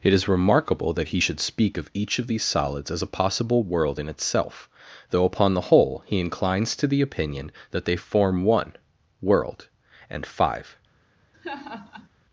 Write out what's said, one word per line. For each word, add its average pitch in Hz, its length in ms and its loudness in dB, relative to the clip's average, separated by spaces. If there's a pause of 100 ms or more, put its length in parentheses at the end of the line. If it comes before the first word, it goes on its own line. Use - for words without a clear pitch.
It 98 100 6
is 95 140 2
remarkable 92 640 2
that - 160 -2
he 92 100 -2
should 82 220 -2
speak - 380 -2
of 80 160 -8
each 104 240 -4
of 117 80 -4
these 113 180 -4
solids 71 460 -2
as 87 120 -4
a 90 40 -4
possible 113 580 0
world 80 360 0
in 73 100 -6
itself, - 600 -4 (420)
though 90 140 2
upon 95 300 4
the 90 80 0
whole 71 440 4
he 98 140 0
inclines 92 560 -2
to 147 120 0
the 139 140 2
opinion 73 500 -4 (200)
that 92 140 -4
they 87 100 0
form 95 480 0
one 107 300 2 (480)
world 92 440 0 (440)
and - 160 -8
five. - 520 -4 (1600)